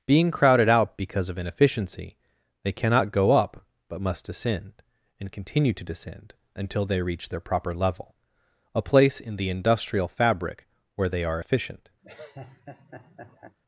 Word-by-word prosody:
Being 160 +5 +5
crowded 130 -7 +6
out 115 -1 +4
because 95 -1 -4
of 90 - -8
inefficiency, 100 +4 -1 0.5
they 100 - -1
cannot 115 0 +2
go 100 -1 +3
up, - - +2 0.2
but - - -10
must 95 -5 -4
descend, - - -5 0.5
and 100 -1 -10
continue 120 +7 0
to - - -12
descend, 80 -1 -13 0.2
until 100 +1 -4
they 95 -2 -1
reach 90 -2 -6
their - - -6
proper 90 - -3
level, 95 +1 -3 0.6
a - - 0
place 135 0 +5
in 110 -3 -10
the 95 -1 -3
industrial 100 0 0
fabric 105 -6 -1 0.3
where 95 -2 -1
they 90 -1 -3
are 80 0 -3
efficient. 85 - -4
100 Hz, 145 wpm, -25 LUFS, 90-115 Hz, 0.6 s, crowded